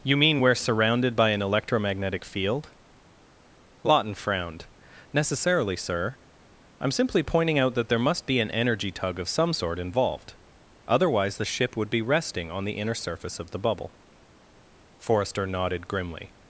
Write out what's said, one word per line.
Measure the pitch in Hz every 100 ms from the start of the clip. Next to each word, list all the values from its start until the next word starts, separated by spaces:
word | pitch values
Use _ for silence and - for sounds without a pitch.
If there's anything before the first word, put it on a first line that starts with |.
"You | 131 139
mean | 151 147
we're | 127
surrounded | 120 - 110 110 120 127 113
by | 110
an | 104
electromagnetic | 98 104 - 113 104 98 98 92
field?" | - 98 95 131 - - - - - - - - - - - -
Lawton | - 151 107
frowned. | 98 - 98 85 80 - - - - -
"necessarily, | 143 151 139 175 180 104 92
sir. | - 87 98 - - - - - - -
I'm | 139
simply | 135 254 180
pointing | 151 165 165 151
out | 131
that | 120 113
there | 117
must | 127 175 -
be | 127
an | 110
energy | 110 123 107 101
tug | - 92 90
of | 87
some | - 170
sort | - 85 85
involved. | 90 104 113 76 - - - - - -
Otherwise | - - 180 110 98 -
the |
ship | 107 - 123 -
would | 104
be | 117
resting | 110 156 - - 82
on | 90
the | 98 104
inner | 107
surface | 113 - 82 90 -
of | 85
the | 90
bubble." | 113 95 - - - - - - - - - - - -
Forrester | - 110 98 - 95
nodded | 92 92 87 87
grimly. | 98 90 80 - -